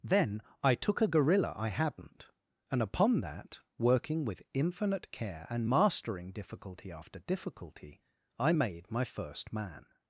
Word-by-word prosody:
"Then 120 - +2 0.2
I 135 -3 +6
took 205 - -1
a 220 - +6
gorilla 165 +3 +4
I 110 +2 -2
hadn't; 95 - -4 0.4
and - - +1
upon - - +3
that, - - -10 0.2
working 130 +6 +2
with 100 -6 -5
infinite 180 +7 -1
care 85 -8 -7
and 120 -1 -1
mastering 115 - +2
difficulty 95 -2 -11
after 80 -1 -13
difficulty, 75 - -7 0.4
I 145 +7 +4
made 105 - 0
my 120 +3 0
first - - -7
man. 105 -7 -7
120 Hz, 145 wpm, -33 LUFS, 95-160 Hz, 0.4 s, I